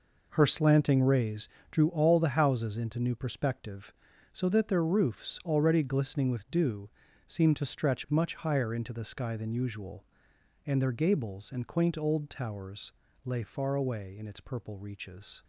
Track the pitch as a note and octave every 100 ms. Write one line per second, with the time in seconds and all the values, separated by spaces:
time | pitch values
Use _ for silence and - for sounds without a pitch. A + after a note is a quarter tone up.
0 | _ _ _ - C#3+ - D#3 D3+ D3 C3+
1 | C3 C3+ A2+ G#2+ - - - - D#3 E3
2 | D#3 E3+ D#3 C3 C#3+ B2 A2+ G#2 A2+ A#2+
3 | B2 A#2+ B2 - C#3 - A2+ G2 - _
4 | _ _ _ - F#3 G#3+ G#3+ F3+ D#3+ G3+
5 | C#3+ - - - F3+ D3+ D#3 D#3+ C3+ C3+
6 | C3+ - C3 A#2+ - E3+ D3+ G#2 G2+ _
7 | _ _ - - D#3+ D3+ C#3 - D3 B2+
8 | - D3+ E3 - D#3+ C#3+ A2+ A#2 A2+ A#2
9 | A2 - A#2+ A2+ A2 A#2 B2+ G#2 F#2+ F2+
10 | _ _ _ _ _ _ - C#3 C3 A#2
11 | D#3+ F#3+ A2 F#2+ - B2+ A#2+ - E3+ D#3+
12 | D3+ D#3 D3 - A#2 G2+ F#2+ G2+ - _
13 | _ _ B2 B2 A2 - C3+ C#3 C3 A2
14 | F#2+ G2+ G#2+ - - B2 - G2 G2+ G2+
15 | - F#2 G2+ -